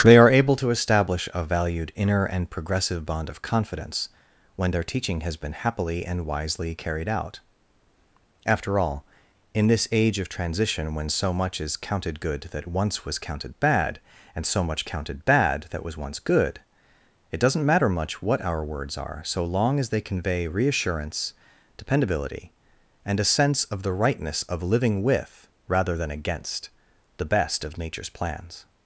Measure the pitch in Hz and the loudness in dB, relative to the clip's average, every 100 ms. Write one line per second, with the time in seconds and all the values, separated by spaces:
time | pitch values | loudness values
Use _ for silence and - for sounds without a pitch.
0 | 113 117 117 131 135 135 127 120 - 107 | 12 12 12 8 4 2 2 0 4 4
1 | 92 90 - 87 80 87 87 85 80 - | 4 -2 -4 -6 -2 0 0 -2 -6 -2
2 | 101 101 98 90 85 - 80 95 - 87 | 0 2 0 -2 -4 -6 -2 -2 0 -4
3 | 80 80 80 - - 113 104 - - - | -4 -4 -4 -8 -2 -2 0 -6 -6 -8
4 | - _ _ _ _ - 90 87 85 131 | -8 _ _ _ _ -2 0 0 -2 -4
5 | - 85 82 80 76 - 120 - 85 85 | -2 -4 -4 -6 -8 -2 -4 -2 -4 -2
6 | 87 87 78 73 80 - 82 80 - 78 | -4 -4 -2 -4 -4 -4 -6 -6 -6 -4
7 | 85 110 82 - _ _ _ _ _ _ | -2 -4 -4 -12 _ _ _ _ _ _
8 | _ _ _ _ - 110 - 98 82 71 | _ _ _ _ 0 0 2 0 0 -2
9 | - _ _ _ _ 107 107 113 - 113 | -12 _ _ _ _ 2 4 4 4 2
10 | 110 101 90 - 85 82 110 - 78 78 | 2 2 -6 -4 -2 0 -2 -2 -4 -4
11 | 76 - 95 90 92 - 78 - - 101 | -4 -2 0 0 -2 -2 -6 -6 -4 -4
12 | 87 76 82 71 78 73 87 87 104 - | -4 -4 -4 -4 -6 -8 -4 0 0 -2
13 | - - - 73 - - 147 120 78 - | -6 -8 -6 -8 -10 0 2 4 0 -6
14 | _ - - - 87 101 85 78 - 82 | _ -20 -12 -6 -2 0 0 -2 -4 -6
15 | 73 69 - 139 87 71 - - - 78 | -6 -2 4 4 4 0 -6 -8 -8 -8
16 | 71 - - 170 78 - _ _ _ _ | -8 -6 2 2 2 -4 _ _ _ _
17 | _ _ _ - 123 160 147 170 123 87 | _ _ _ 0 2 2 2 4 4 0
18 | 80 - 95 131 92 80 76 73 71 71 | -4 -4 -2 0 0 -4 -4 -6 -6 -8
19 | 67 78 - 92 85 95 117 143 120 107 | -8 -10 -6 -4 0 2 2 2 0 -2
20 | - 92 90 90 85 90 135 135 - 82 | -2 -2 0 -2 -2 0 0 2 -2 -2
21 | 76 - - _ _ _ _ - - 139 | -4 -6 -8 _ _ _ _ -20 0 0
22 | 117 80 69 - - _ _ _ _ _ | 2 0 -2 -8 -14 _ _ _ _ _
23 | - 101 101 - 143 143 - 98 98 92 | -4 0 2 4 2 2 -2 -4 -2 2
24 | 120 131 78 - - 87 87 117 120 101 | 0 0 -4 -6 -4 -4 2 2 2 2
25 | 113 117 - - - _ - 92 92 82 | 2 0 -2 -18 -20 _ 0 0 2 -2
26 | 80 73 76 82 - - - _ _ _ | -2 -4 -4 -6 -6 -10 -12 _ _ _
27 | _ - 78 104 76 - 78 78 82 - | _ -8 0 2 2 -4 -6 -8 -8 -8
28 | - - 85 76 85 - - _ | -12 -6 -6 -6 -12 -20 -20 _